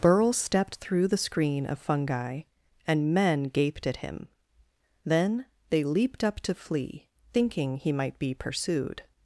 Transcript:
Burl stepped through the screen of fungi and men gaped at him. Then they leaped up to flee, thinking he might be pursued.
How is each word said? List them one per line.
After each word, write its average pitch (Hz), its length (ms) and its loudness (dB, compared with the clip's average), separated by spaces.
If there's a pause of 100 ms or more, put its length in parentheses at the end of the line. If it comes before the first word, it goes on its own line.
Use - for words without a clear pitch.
Burl 208 320 6
stepped - 440 0
through 185 300 0
the 196 100 2
screen 143 500 -2
of 139 100 -4
fungi 139 640 -2 (460)
and 151 260 2
men 175 300 4
gaped 143 420 0
at 131 120 -2
him. - 320 -10 (760)
Then 196 400 2 (240)
they 156 140 2
leaped 185 400 0
up 208 180 -2
to 180 140 -4
flee, - 520 -6 (260)
thinking 170 440 0
he 151 140 -2
might 139 260 -2
be 131 160 -4
pursued. - 680 -4 (220)